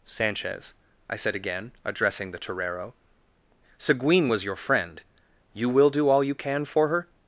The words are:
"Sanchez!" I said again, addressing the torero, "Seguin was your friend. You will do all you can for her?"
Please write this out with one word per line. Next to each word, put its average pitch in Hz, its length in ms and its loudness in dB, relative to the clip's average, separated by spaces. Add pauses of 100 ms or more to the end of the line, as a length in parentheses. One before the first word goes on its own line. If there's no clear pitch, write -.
"Sanchez!" 98 680 -4 (360)
I - 60 -6
said 107 200 -4
again, 95 380 -6 (120)
addressing 101 460 -2
the 87 80 -12
torero, 92 560 -6 (800)
"Seguin 147 520 2
was 110 160 2
your 98 120 -4
friend. 87 460 -2 (520)
You 117 160 0
will 139 200 6
do 147 180 2
all 139 160 6
you 139 120 -2
can 143 300 -4
for 156 220 2
her?" 175 220 -2 (180)